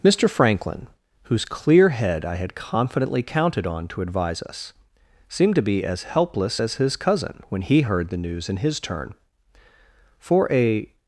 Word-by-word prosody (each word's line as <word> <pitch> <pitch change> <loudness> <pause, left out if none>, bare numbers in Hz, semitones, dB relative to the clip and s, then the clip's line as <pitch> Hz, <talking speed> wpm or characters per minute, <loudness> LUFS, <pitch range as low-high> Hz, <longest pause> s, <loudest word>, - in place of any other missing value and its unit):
Mister 200 +4 +6
Franklin, 110 - +1 0.4
whose 115 -2 -1
clear 180 +5 +6
head 95 - -2
I 85 0 -5
had 90 +1 -7
confidently 125 +2 -1
counted 155 - -1
on 85 -1 -6
to - - -7
advise 90 -2 -3
us, - - -11 0.6
seemed 190 +6 +3
to - - +5
be 100 -2 -1
as 90 -1 -4
helpless 135 - -1
as 115 0 -1
his 135 0 +1
cousin 195 +2 -2
when 95 -2 -4
he 140 +11 +4
heard 90 - -1
the 90 - -6
news 85 0 -7
in 95 - -3
his 150 +8 -1
turn. - - -8 1.0
For 180 +2 +2
a 115 -5 +2
110 Hz, 170 wpm, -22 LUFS, 90-155 Hz, 1.0 s, Mister